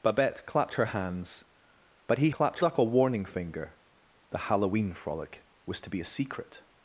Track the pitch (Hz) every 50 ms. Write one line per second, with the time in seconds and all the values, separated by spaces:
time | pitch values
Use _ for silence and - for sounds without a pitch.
0 | - 110 107 139 135 123 - - - - - 151 135 - - - 117 113 - 104
1 | 92 90 90 90 87 - - - - _ _ _ _ _ _ _ _ _ _ _
2 | _ - 143 127 147 160 139 - 151 - - - 175 165 - - 123 113 120 127
3 | 131 131 123 104 95 - - 90 87 85 76 80 76 - - _ _ _ _ _
4 | _ _ _ _ _ _ - - - - 107 101 104 95 95 110 107 95 85 -
5 | - - 76 80 73 - - - _ _ _ _ _ - - - - - - 92
6 | 82 - - - 139 135 - - - - - - - _ _ _